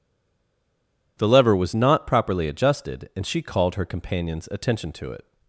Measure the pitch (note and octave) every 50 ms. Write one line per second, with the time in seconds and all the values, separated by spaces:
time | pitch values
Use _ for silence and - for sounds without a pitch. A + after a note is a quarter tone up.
0 | _ _ _ _ _ _ _ _ _ _ _ _ _ _ _ _ _ _ _ _
1 | _ _ _ _ A2 G#2 B2 C3+ B2+ A2+ G#2 F#2 F#2 F2 - A2+ A#2+ C3+ D#3 -
2 | - - C3+ A#2 - - F#2+ F2+ D#2+ D2+ C#2+ - B2+ C#3 C#3+ - - D2+ C2 C2
3 | - - _ - G2 - - E3 D#3 - - G2+ F2+ F2+ - G2 F2+ - - F2
4 | - - F#2+ F2+ E2+ E2 D#2+ D#2+ - - - - - B2+ A2+ - - D#2+ D#2 -
5 | - C2 - - _ _ _ _ _